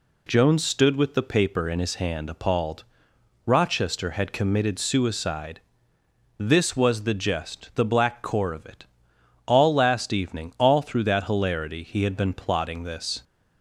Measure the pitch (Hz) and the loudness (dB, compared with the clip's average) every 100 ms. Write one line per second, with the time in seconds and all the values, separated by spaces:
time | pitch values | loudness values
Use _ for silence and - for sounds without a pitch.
0 | _ _ - 117 135 160 - - 139 139 | _ _ 0 4 4 4 0 2 2 4
1 | 143 - - 110 95 - 82 85 90 - | 0 -2 0 0 2 0 -2 -2 -2 -2
2 | 90 82 78 82 98 90 80 80 - _ | -4 -4 -8 -4 0 0 -2 -8 -18 _
3 | _ _ _ _ - 131 175 - 92 - | _ _ _ _ 0 2 2 -2 -4 -4
4 | 90 104 98 - 98 104 107 95 - 135 | -6 -4 -4 -2 0 0 0 -4 -2 0
5 | 120 107 92 78 76 - _ _ _ _ | 0 -2 -6 -6 -10 -16 _ _ _ _
6 | _ _ _ - 107 165 170 127 123 110 | _ _ _ -8 2 2 2 0 0 2
7 | 107 101 101 82 - - - - 110 117 | -2 -2 -2 -4 -6 -18 -8 -4 0 2
8 | 117 - - 110 95 80 - - - _ | 0 -2 -6 -4 -4 -6 -14 -20 -20 _
9 | _ _ _ _ - 127 156 147 127 123 | _ _ _ _ 2 6 6 4 4 2
10 | - 104 90 80 82 - 127 147 143 120 | -2 -2 -2 -8 -12 2 4 4 2 -2
11 | 107 98 95 101 95 82 78 80 82 104 | 2 0 0 0 0 -2 -4 -10 -6 -2
12 | 101 95 98 90 - 87 82 82 85 80 | -2 0 -2 -2 -2 -2 -2 -8 -10 -8
13 | - - _ _ _ _ | -8 -10 _ _ _ _